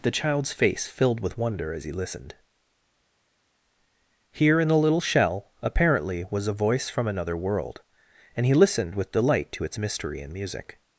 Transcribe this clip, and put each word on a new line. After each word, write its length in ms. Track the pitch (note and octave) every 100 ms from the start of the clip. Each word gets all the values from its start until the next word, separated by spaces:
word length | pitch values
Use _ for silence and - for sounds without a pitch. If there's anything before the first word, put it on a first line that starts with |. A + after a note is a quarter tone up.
The 100 | -
child's 400 | - D#3 D3 C3+
face 360 | - A2 - -
filled 320 | - C3 A#2
with 180 | F#2+ -
wonder 360 | A#2 G2 D#2+
as 100 | D#2+
he 80 | D2+
listened. 420 | E2+ F#2 - C2+ - _ _ _ _ _ _ _ _ _ _ _ _ _ _ _ _ _ _ _
Here 280 | - D3+ D#3+
in 80 | D#3+
the 100 | D#3
little 240 | D#3 D#3+
shell, 500 | - D3 F#2 F#2+ _ _
apparently, 640 | A2+ - E3+ B2+ E2 F2 F2+
was 160 | G2+ G2+
a 60 |
voice 360 | G#2 G#2+ B2+ -
from 180 | - A#2
another 300 | F#2+ E2+ E2+
world, 440 | F#2 G#2 B1+ - _ _ _ _ _ -
and 80 |
he 80 | B2
listened 420 | C#3 G3 - F2
with 160 | G2 F#2+
delight 420 | A2+ B2+ A2 C#2
to 120 | -
its 160 | D#2+ -
mystery 440 | G#2 - D2+ D2
and 120 | C#2+
music. 460 | F2+ G2 - - - _